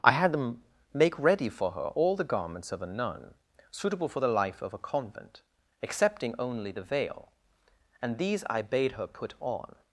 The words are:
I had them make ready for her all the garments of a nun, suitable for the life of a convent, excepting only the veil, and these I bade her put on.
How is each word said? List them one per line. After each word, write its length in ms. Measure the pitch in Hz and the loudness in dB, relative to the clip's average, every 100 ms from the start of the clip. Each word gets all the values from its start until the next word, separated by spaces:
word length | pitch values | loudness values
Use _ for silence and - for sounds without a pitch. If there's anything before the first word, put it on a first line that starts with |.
I 80 | - | 6
had 200 | 151 185 | 6 2
them 300 | 151 123 117 _ _ _ | 2 -2 -4 _ _ _
make 240 | 139 165 - | 4 4 6
ready 300 | 147 190 117 | 4 4 0
for 220 | - 92 | 0 -2
her 180 | 85 71 | -2 -4
all 200 | - 175 | 2 2
the 100 | 196 | 2
garments 460 | 147 104 85 87 - | 0 -2 -2 -8 -8
of 100 | 92 | -6
a 60 | 90 | -6
nun, 480 | 101 117 71 62 - _ - _ | -4 -4 -6 -14 -20 _ -20 _
suitable 380 | - 202 190 156 | -4 -2 -2 -2
for 120 | 143 | 2
the 80 | 127 | 2
life 320 | 107 98 - | 4 2 -2
of 120 | 98 | -8
a 60 | 101 | -8
convent, 640 | - 143 113 - - - _ _ _ _ | -4 -2 -4 -12 -18 -20 _ _ _ _
excepting 520 | - - 208 208 120 113 | -8 2 2 2 -6 -2
only 320 | 127 120 101 | -4 -4 -6
the 120 | 98 | -8
veil, 500 | 92 143 104 - - _ _ _ _ _ _ _ | -4 -2 -2 -6 -16 _ _ _ _ _ _ _
and 160 | 120 117 | -4 0
these 280 | 190 202 - | 0 0 0
I 140 | 113 | -2
bade 300 | 104 127 135 | 0 2 2
her 140 | 110 92 | 0 -8
put 280 | - 120 - | -6 -10 -6
on. 340 | 127 107 - - _ | -6 -6 -8 -18 _